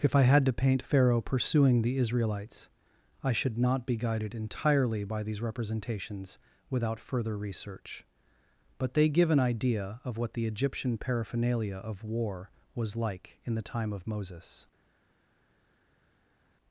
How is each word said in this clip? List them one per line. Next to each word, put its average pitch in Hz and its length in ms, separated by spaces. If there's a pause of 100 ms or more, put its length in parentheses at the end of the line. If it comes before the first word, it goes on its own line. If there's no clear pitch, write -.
If - 140
I 139 80
had 135 240
to 127 60
paint 131 280
Pharaoh 123 400
pursuing 127 640
the 127 160
Israelites, 113 680 (540)
I 131 100
should 117 260
not 123 260
be 120 120
guided 110 360
entirely 117 720
by 107 180
these 107 220
representations 107 960 (320)
without 113 280
further 110 380
research; 101 640 (760)
but 127 160
they 156 140
give 156 200
an 151 100
idea 117 640
of 113 140
what 117 160
the 117 140
Egyptian 117 500
paraphernalia 117 800
of 101 260
war 107 460 (240)
was 110 220
like 110 500
in 120 80
the 113 80
time 110 320
of 95 140
Moses. 95 580 (2000)